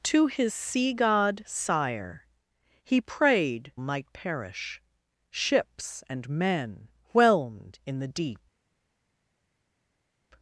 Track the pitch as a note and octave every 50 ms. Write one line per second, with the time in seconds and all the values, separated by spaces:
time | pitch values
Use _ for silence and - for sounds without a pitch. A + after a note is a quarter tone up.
0 | - - - D#4 D#4+ C#4 - - B3 A3 - - - - - B3+ B3+ C4 B3+ A#3
1 | A#3+ A3 G#3+ G#3 G3+ G3+ G3+ G#3 G#3+ - - - - - F3 D#3 C#3+ B2+ A#2+ G#2+
2 | F#2+ F2+ E2 D#2 _ _ _ _ _ _ _ _ _ _ _ _ _ - C4 B3+
3 | - - - - D4+ C#4+ B3+ G3+ D#3+ C3+ A#2 A2+ B2+ C#3 _ - C3 C#3 C#3+ C#3
4 | C3+ _ _ - - F3+ D#3+ C3+ G#2+ F2+ F2 - - - - - _ _ _ _
5 | _ _ _ _ _ _ - - - - C#4+ B3 - _ _ - - - - -
6 | - - C3 B2+ A#2+ B2+ C#3+ D#3+ F3+ F#3+ F#3 D#3 B2+ A2+ G2 F2+ G#2 - _ _
7 | _ _ - A#3 A#3+ A#3 G#3+ E3+ C3+ A#2+ G#2+ G2 F#2+ F#2+ - _ _ C#3 C3+ C3
8 | C3+ C3+ C3+ - E3 C#3 G#2+ - _ _ _ _ _ _ _ _ _ _ _ _
9 | _ _ _ _ _ _ _ _ _ _ _ _ _ _ _ _ _ _ _ _
10 | _ _ _ _ _ _ - _